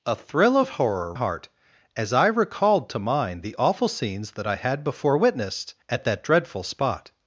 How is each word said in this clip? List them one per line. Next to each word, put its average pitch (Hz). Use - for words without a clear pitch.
A 117
thrill 220
of 262
horror 92
heart 92
as 110
I 135
recalled 208
to -
mind 101
the 110
awful 185
scenes 104
that 104
I 98
had 135
before 143
witnessed 147
at 117
that 104
dreadful 151
spot. -